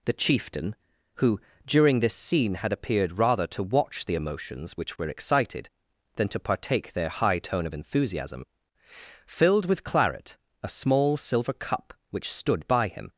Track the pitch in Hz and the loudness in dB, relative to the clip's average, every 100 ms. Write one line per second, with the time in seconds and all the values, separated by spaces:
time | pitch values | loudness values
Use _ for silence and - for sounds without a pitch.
0 | - - - 131 - 73 85 - _ _ | -2 0 2 2 0 -6 -6 -8 _ _
1 | _ - 127 104 _ _ - 147 151 127 | _ 2 2 2 _ _ 0 4 6 4
2 | 113 - - 170 110 90 107 98 - 107 | 2 2 2 2 0 -2 -4 -4 0 0
3 | 90 90 113 117 85 - 95 131 - - | 0 2 2 2 -2 -4 0 0 0 -6
4 | - 82 76 76 - 64 80 - - - | -4 -2 -2 -6 -10 -10 -8 -6 -8 -6
5 | 80 - - 143 123 62 - _ _ _ | -6 -4 0 0 0 -8 -12 _ _ _
6 | _ - 104 - - 98 - 123 - - | _ -4 -2 -2 -2 -2 0 -2 -2 -4
7 | 80 - 107 90 - 92 82 76 - 143 | -4 0 0 0 -2 -4 -4 -6 -2 0
8 | 131 82 67 67 64 _ _ _ _ - | 0 -2 -6 -10 -14 _ _ _ _ -20
9 | - - _ - 170 208 180 185 - 160 | -20 -20 _ 2 4 4 2 -2 0 2
10 | 104 65 - - _ _ - - 131 135 | 2 0 -12 -20 _ _ -2 0 4 4
11 | 143 147 - 120 120 - - - _ - | 4 2 2 2 0 -6 -4 -4 _ -20
12 | _ 95 - - - 95 - 123 104 - | _ -8 -4 -2 0 0 2 0 0 -6
13 | 53 | -14